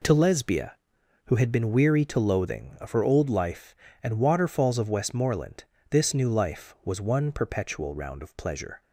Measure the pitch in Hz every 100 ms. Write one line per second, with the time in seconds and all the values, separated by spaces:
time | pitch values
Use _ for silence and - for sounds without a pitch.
0 | - 151 175 170 - 82 - - _ _
1 | _ _ - 113 123 120 117 120 151 151
2 | 147 127 104 95 92 55 64 - - 117
3 | 113 143 143 101 87 90 - _ - -
4 | 117 110 135 175 175 - 131 120 107 104
5 | 98 123 131 98 64 - - _ _ 147
6 | - 139 127 110 90 - - - - 95
7 | 101 131 147 - 113 - 95 - 71 73
8 | 71 67 76 - 92 71 50 - _